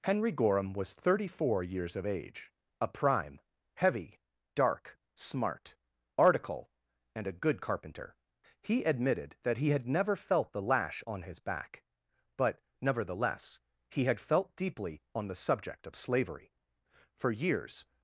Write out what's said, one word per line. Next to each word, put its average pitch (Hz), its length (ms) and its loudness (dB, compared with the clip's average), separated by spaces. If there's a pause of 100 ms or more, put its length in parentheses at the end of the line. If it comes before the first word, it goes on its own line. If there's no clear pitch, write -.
Henry 208 280 2
Gorham 98 420 2
was 95 220 -4
thirty 196 320 2
four 120 340 0
years 90 340 -4
of 95 120 -2
age, - 440 -6 (300)
a - 60 0
"prime," 90 520 0 (360)
heavy, 123 420 0 (380)
dark, - 420 0 (160)
smart, - 640 -6 (420)
"article," 135 540 4 (420)
and 107 140 -4
a 90 100 -6
good 139 240 2
carpenter. - 540 -6 (480)
He 240 200 0
admitted 123 580 0
that 120 160 0
he 147 100 2
had 143 180 2
never 190 300 2
felt - 380 0
the 101 80 -2
lash 104 440 0
on 98 180 -6
his 87 160 -10
back, - 440 -8 (540)
but, 123 220 2 (200)
nevertheless, 113 800 -2 (300)
he 131 160 0
had 123 160 0
felt - 340 0
deeply 98 460 -6 (120)
on 104 140 -4
the 92 80 -6
subject - 500 -2
of - 100 -14
slavery. 123 540 -2 (640)
For - 160 0
years 113 540 -4 (200)